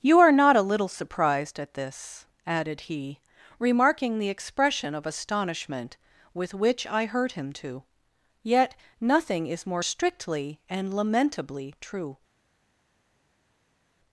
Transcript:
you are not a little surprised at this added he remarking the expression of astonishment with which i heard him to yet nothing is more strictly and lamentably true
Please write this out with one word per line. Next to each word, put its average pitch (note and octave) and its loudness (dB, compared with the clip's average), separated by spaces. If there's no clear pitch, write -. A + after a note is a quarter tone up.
you D#4+ 8
are E4+ 10
not C#4+ 8
a G#3 6
little G3+ 0
surprised C#3+ -2
at C#3+ -12
this - -10
added D#3 -4
he C#3 -10
remarking B3 2
the G#3 -2
expression G3 -2
of D3+ -8
astonishment D#3 -6
with F3+ -6
which A#3 0
i A3 -2
heard B3 -4
him C#3 -8
to C3+ -12
yet B3 2
nothing A3+ 0
is D#3 -8
more F3 -2
strictly D#3 -4
and F#3+ -4
lamentably G3+ -2
true D#3 -8